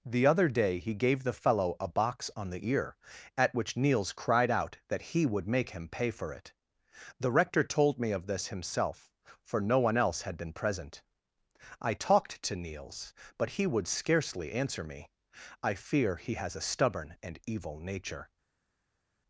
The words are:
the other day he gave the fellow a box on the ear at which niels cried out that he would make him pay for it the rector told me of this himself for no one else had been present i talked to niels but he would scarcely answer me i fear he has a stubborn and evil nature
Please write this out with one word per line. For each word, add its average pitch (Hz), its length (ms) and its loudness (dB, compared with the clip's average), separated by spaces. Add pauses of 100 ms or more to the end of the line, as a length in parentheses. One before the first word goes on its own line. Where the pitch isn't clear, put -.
the 123 220 2
other 165 220 8
day 107 320 2
he 110 160 -4
gave 131 280 2
the 127 100 -2
fellow 101 460 2
a 95 80 -4
box 107 480 -2
on 98 140 -6
the 90 180 -6
ear 117 300 -2 (400)
at 131 160 4
which 117 240 -2
niels 123 360 4
cried 120 360 2
out 95 380 0
that - 260 -4
he 165 140 2
would 101 200 -2
make 123 220 0
him 85 180 -10
pay 123 220 -2
for 85 240 -6
it - 200 -16 (680)
the 127 120 2
rector 156 320 4
told 147 360 2
me 117 120 0
of 92 140 -2
this 98 220 -4
himself 92 640 -4 (320)
for 113 180 -2
no 113 160 4
one 117 200 4
else 104 260 2
had 87 140 -6
been 82 160 -8
present 82 500 -4 (760)
i 113 140 0
talked - 480 2
to - 140 -4
niels 78 580 -10 (240)
but - 240 -2
he 196 60 2
would 110 200 2
scarcely 117 680 0
answer 120 300 -4
me 73 280 -12 (500)
i 107 140 0
fear 110 400 2
he - 180 -6
has 104 220 -6
a 80 100 -6
stubborn 87 560 -2
and 82 240 -10
evil 82 340 -6
nature 90 520 -8 (1000)